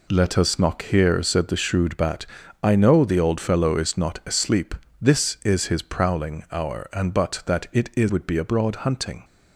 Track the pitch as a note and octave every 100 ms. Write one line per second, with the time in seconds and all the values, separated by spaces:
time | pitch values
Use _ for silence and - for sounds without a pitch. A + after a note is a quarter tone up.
0 | _ F#2 F2+ - F2 - E2+ - - G2
1 | F2+ F2 E2+ F#2 E2 F#2 - F#2 F2 -
2 | D#2+ D2+ - - - - G#2+ G2+ G#2 D#3+
3 | C3+ F2+ E2 E2 - F2 E2 D#2+ D#2+ -
4 | E2 - - - - G#2+ E2 - - _
5 | A#2+ D3+ - - G#2+ F#2+ - E2 - -
6 | F#2 F2 D2+ D#2 - E2+ D2+ A#1 - G2
7 | F#2+ G2 F2 - - F2 - A#2+ A#2+ -
8 | A2 F#2 - E2 D#2+ A2+ A2 A2 C3+ C3
9 | - A#2 - _ _